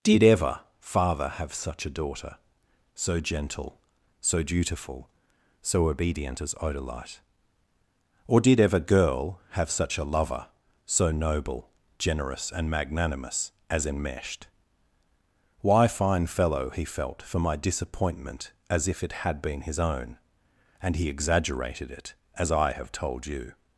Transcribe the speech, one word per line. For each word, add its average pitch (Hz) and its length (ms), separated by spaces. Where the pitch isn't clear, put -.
Did 107 200
ever 85 380
father 85 480
have 71 260
such - 320
a 78 60
daughter, 71 460
so 87 240
gentle, 73 600
so 82 240
dutiful, 76 640
so 85 280
obedient 73 520
as 71 140
Odalite? 67 640
Or 117 100
did 117 220
ever 101 180
girl 80 600
have 82 180
such - 300
a 76 60
lover, 76 420
so 85 240
noble, 76 580
generous 73 560
and 80 160
magnanimous 76 800
as 80 160
Enmeshed? 71 640
Why 110 260
fine 95 380
fellow 73 440
he 82 140
felt 67 360
for - 200
my 80 160
disappointment 85 960
as 80 160
if 90 160
it - 240
had 76 140
been 73 220
his 78 180
own; 64 380
and 90 140
he 80 140
exaggerated 69 840
it, - 240
as 82 160
I 76 180
have 65 220
told 65 340
you! 65 280